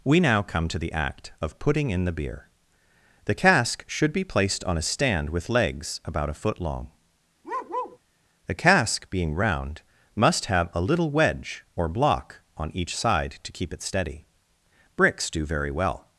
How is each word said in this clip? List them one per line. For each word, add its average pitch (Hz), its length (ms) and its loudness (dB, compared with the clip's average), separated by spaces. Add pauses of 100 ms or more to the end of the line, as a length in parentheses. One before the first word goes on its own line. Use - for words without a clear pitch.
We 151 160 6
now 120 220 6
come 82 280 -2
to 82 100 -4
the 80 140 -4
act 73 380 -4 (120)
of 78 160 -6
putting 147 320 0
in 92 140 0
the 90 60 0
beer. 76 380 -8 (760)
The 104 100 0
cask 165 560 4
should 156 240 0
be - 100 0
placed 98 400 0
on 90 140 0
a 78 60 0
stand 90 460 0
with 82 200 -4
legs 80 560 0
about 76 240 -2
a 73 60 -6
foot - 260 -4
long. 71 320 -6 (1500)
The 92 80 -4
cask, 160 560 2
being 85 240 0
round, 78 480 -2 (320)
must 131 320 2
have 87 260 2
a 85 80 -2
little 156 300 0
wedge, 127 540 0 (120)
or 85 100 0
block, 101 540 -2 (160)
on 78 140 -6
each - 260 -6
side 80 460 0
to - 100 -14
keep - 220 -8
it - 80 -14
steady. 78 420 -4 (720)
Bricks - 320 2
do - 160 -2
very 73 260 -2
well. 76 360 -2 (120)